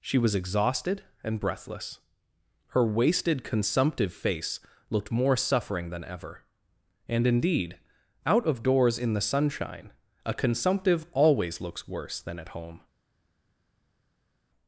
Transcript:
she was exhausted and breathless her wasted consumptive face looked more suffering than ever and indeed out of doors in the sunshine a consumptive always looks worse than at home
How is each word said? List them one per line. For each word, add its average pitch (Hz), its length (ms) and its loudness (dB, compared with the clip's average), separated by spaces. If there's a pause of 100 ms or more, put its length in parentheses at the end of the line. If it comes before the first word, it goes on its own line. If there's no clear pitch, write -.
she - 160 -2
was 117 160 4
exhausted 104 680 0 (200)
and 110 160 -2
breathless 92 600 -6 (680)
her 123 160 4
wasted 131 580 2
consumptive 120 680 0
face - 480 -4 (300)
looked 107 220 -2
more 123 260 4
suffering 92 540 -2
than 87 120 -6
ever 87 400 -12 (640)
and 117 200 2
indeed 120 520 0 (460)
out 196 220 2
of 127 140 -2
doors 127 360 4
in 120 160 0
the 104 80 2
sunshine 139 720 -2 (320)
a 113 80 -4
consumptive 175 760 2
always 127 500 4
looks 87 260 -8
worse 85 320 -8
than 85 200 -8
at 80 100 -12
home 82 320 -12 (1900)